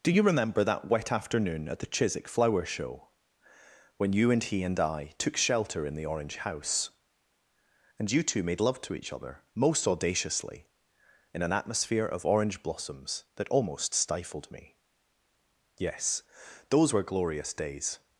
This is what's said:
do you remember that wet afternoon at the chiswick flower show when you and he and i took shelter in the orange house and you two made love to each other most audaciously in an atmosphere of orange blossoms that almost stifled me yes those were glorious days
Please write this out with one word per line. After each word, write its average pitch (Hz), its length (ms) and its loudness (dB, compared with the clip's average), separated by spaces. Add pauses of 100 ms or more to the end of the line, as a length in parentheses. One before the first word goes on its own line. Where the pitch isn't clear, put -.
do 175 80 4
you 196 140 6
remember 117 400 4
that 98 220 2
wet 110 260 2
afternoon 92 560 0
at 69 120 -6
the - 60 -4
chiswick - 440 -2
flower 113 340 2
show - 460 -8 (880)
when 98 160 2
you 113 180 6
and 120 100 4
he 98 220 -2
and 90 160 0
i 78 380 0
took - 180 -2
shelter 107 500 0
in 73 80 -4
the 78 120 -6
orange 76 320 -4
house - 540 -4 (1040)
and 107 120 -4
you 143 140 2
two 117 180 0
made 87 200 0
love 123 220 2
to - 120 -8
each - 180 -8
other 64 300 -12 (140)
most 139 320 2
audaciously - 800 -2 (680)
in 87 80 -2
an 87 100 0
atmosphere 110 540 0
of 87 180 -6
orange 101 380 2
blossoms - 640 -8 (140)
that 101 100 -4
almost 98 440 0
stifled - 600 -4
me - 240 -20 (1000)
yes - 460 -4 (440)
those 151 240 6
were 101 120 4
glorious 85 500 -2
days 71 460 -6 (200)